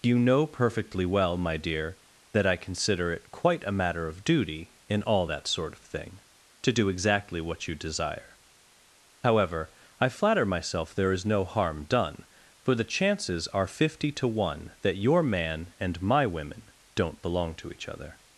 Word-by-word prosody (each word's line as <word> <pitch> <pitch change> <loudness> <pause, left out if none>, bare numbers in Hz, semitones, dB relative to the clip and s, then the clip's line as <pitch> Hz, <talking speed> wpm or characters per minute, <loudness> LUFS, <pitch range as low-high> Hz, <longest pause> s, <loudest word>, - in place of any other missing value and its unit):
You 120 0 +5
know 130 +5 +5
perfectly 115 -9 -1
well, 90 -1 +2
my 85 -3 -1
dear, 80 0 -4 0.3
that 100 -2 +3
I 95 - +5
consider 90 0 -1
it 85 - -9
quite 170 -2 +1
a 100 - -2
matter 85 -4 -1
of 80 +5 -11
duty 95 - 0
in 105 0 0
all 100 -5 +3
that 80 -3 -5
sort - - -1
of - - -19
thing, - - -11 0.4
to - - +5
do 115 -4 +3
exactly 100 -1 +1
what 85 +1 -6
you 85 - -5
desire. 80 +1 -5 0.9
However, 95 -9 +2 0.3
I 130 - +5
flatter 210 - +3
myself 90 -3 -3
there 95 -1 +2
is 95 0 -1
no 105 -2 +2
harm 80 -4 -1
done, 75 - 0 0.4
for 130 - +3
the 115 -1 0
chances 190 - 0
are 95 -1 0
fifty 150 +6 0
to 135 -2 -1
one 110 -3 -2
that - - +2
your 135 - +4
man 85 - -1
and 90 -2 -3
my 135 +10 +4
women 80 - -7 0.2
don't - - -1
belong 85 -1 -2
to - - -11
each - - -10
other." - - -13
95 Hz, 175 wpm, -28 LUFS, 85-120 Hz, 0.9 s, You